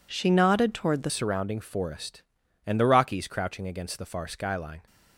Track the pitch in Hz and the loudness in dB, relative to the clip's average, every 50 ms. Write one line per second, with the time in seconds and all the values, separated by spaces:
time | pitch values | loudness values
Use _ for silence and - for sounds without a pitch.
0 | _ - - - - 185 180 185 180 190 202 220 233 220 - - - 165 151 143 | _ -10 -10 0 2 4 6 6 6 6 4 4 2 0 -2 -2 0 0 0 0
1 | 139 151 - - - 104 98 95 98 98 87 110 - - - 101 92 82 76 - | -2 -4 -4 -2 -2 -2 -2 -2 -2 -4 -6 -6 -8 -6 -4 -4 -4 -4 -6 -10
2 | - - - - _ _ _ _ _ _ _ _ _ 104 107 110 117 127 131 127 | -12 -14 -14 -18 _ _ _ _ _ _ _ _ _ -2 2 4 6 8 8 6
3 | 131 - 104 92 - - - 107 92 92 - - 95 92 90 92 87 85 - - | 6 4 -2 -6 -6 -4 -4 -4 -4 -4 -4 -6 -8 -6 -6 -6 -8 -8 -8 -10
4 | 92 - - 90 82 - - - 101 98 98 90 80 76 78 78 _ _ _ _ | -10 -8 -8 -8 -8 -8 -8 -6 -4 -4 -4 -4 -6 -8 -12 -16 _ _ _ _
5 | _ _ _ | _ _ _